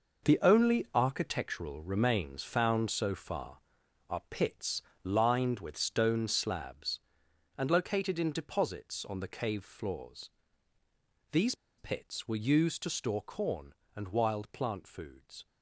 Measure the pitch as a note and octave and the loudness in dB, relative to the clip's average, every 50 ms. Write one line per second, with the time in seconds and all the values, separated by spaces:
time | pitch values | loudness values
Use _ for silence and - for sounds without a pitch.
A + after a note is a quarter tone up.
0 | _ _ _ _ - - D3+ - - F3+ G#3 A3+ A#3 A#3 A#3 A#3 - - - B2 | _ _ _ _ 4 4 6 8 8 8 8 8 8 6 4 2 0 2 2 2
1 | B2 C3+ - - E3 - - C3+ - - - - F2 D2+ C#2+ D2+ D#2 F2+ G2 G#2 | 2 2 0 -2 -6 -2 -2 -4 -4 -4 -6 -6 -6 -6 -6 -8 -4 0 2 4
2 | A#2 B2 A#2 G#2 E2 C#2 C#2 C#2 - - - A#2+ A#2 A2+ A2+ A2+ A2+ G#2 - - | 4 4 4 2 0 -4 -8 -12 -12 -4 0 2 2 4 4 2 0 0 -2 -2
3 | A2 G2+ F#2+ - - - F2 D2 B1 B1+ C#2 - _ _ _ _ _ _ _ _ | -2 -2 -2 -4 -6 -6 -6 -6 -6 -10 -14 -18 _ _ _ _ _ _ _ _
4 | _ _ F2+ E2+ _ _ - - F3 - - _ - - - - _ - _ _ | _ _ -6 -6 _ _ -2 -2 -2 -2 -2 _ -8 -8 -8 -8 _ -14 _ _
5 | _ F#2 G2 A2 A2+ A#2+ B2 B2+ B2+ B2 A#2+ G#2+ F#2+ D2+ - - - - _ - | _ 0 2 4 4 4 4 2 2 0 -2 -2 -6 -10 -6 -6 -6 -2 _ 2
6 | A2+ A2+ A2+ A2+ A2+ A2 - - - G#2+ F#2+ E2 C#2 C2 - - - - - - | 2 4 2 0 0 -2 -2 -2 -2 -2 -4 -4 -6 -10 -12 -10 -10 -10 -10 -10
7 | _ _ _ _ _ _ _ _ _ _ _ - C3+ C#3 E3 F3+ F3+ - G#3+ G3 | _ _ _ _ _ _ _ _ _ _ _ -4 0 2 2 2 2 0 -2 0
8 | G3 - F3+ E3 E3 D#3+ D3 - - - - G#3 F3 - F#2 C2+ - _ - - | 0 0 -2 0 0 0 -2 -4 -8 -2 0 0 0 0 -2 -10 -10 _ -10 -10
9 | - - G2+ F#2+ F#2+ - - - A#2+ A2 G#2+ G2+ F#2+ - - - A2+ G2+ F2+ D2 | -8 -6 -4 -4 -4 -6 -4 -4 -2 -2 -2 -2 -6 -10 -12 -6 -4 -4 -4 -6
10 | B1+ B1 B1+ - - - _ _ _ _ _ _ _ _ _ _ _ _ _ _ | -8 -14 -14 -18 -18 -18 _ _ _ _ _ _ _ _ _ _ _ _ _ _
11 | _ _ _ _ _ _ - D#3 G3+ B3 - _ _ _ _ _ - - - - | _ _ _ _ _ _ 0 2 2 2 -2 _ _ _ _ _ -8 -8 -8 -8
12 | - _ - - - - A2+ G#2+ G#2+ B2+ D3 D#3 D#3+ E3 - - - E3+ - - | -6 _ -12 -12 -6 -4 -4 -2 2 4 6 6 6 4 0 -4 -6 -6 -6 -4
13 | - B2 G#2 G#2+ - - - - G#3 F3 G#2 D#2 C#2+ C#2+ - _ _ _ _ G#2+ | -2 -2 -2 -2 -4 -6 -6 -2 -2 -2 -2 -4 -8 -16 -20 _ _ _ _ -10
14 | G#2+ F2+ F#2+ A#2 A2+ A2 A2 G#2 G#2 _ - - C3+ A#2 G#2 F#2+ - - - - | -8 -2 0 2 2 2 0 -2 -6 _ -6 -4 -4 -4 -4 -6 -10 -14 -12 -12
15 | E2 C#2+ C2 B1+ _ _ - - - _ _ _ | -12 -12 -14 -20 _ _ -18 -18 -18 _ _ _